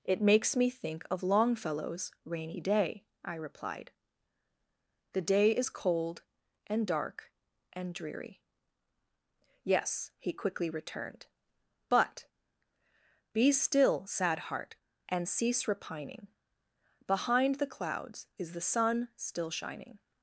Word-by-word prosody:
"It 185 +2 +1
makes 210 +4 +6
me 250 0 +4
think 165 -11 -7
of 185 - -1
Longfellow's 185 -5 +1
'Rainy 160 0 -6
Day,"' 205 -1 +1 0.2
I 170 - -5
replied. 155 -2 -8 1.2
"'The 190 - 0
day 200 +5 +5
is 250 0 +1
cold, 165 -2 -1 0.4
and 215 +1 0
dark, 155 -4 -3 0.4
and 180 -1 -6
dreary.'" 160 -3 -9 1.2
"Yes," - - +1
he - - -4
quickly 185 - -2
returned; 160 -1 -8 0.6
"but - - +3 1.1
"'Be 245 +6 +6
still, 275 -6 +4
sad 175 -5 0
heart, - - -6 0.3
and 175 -1 -1
cease 240 +4 +2
repining; 200 - -5 0.8
Behind 250 +7 +3
the 285 +1 -1
clouds 255 - -6
is 175 -4 -7
the 170 - -7
sun 230 +4 +2
still 170 -7 -4
shining.'" 205 +7 -7
195 Hz, 115 wpm, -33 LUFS, 170-235 Hz, 1.2 s, makes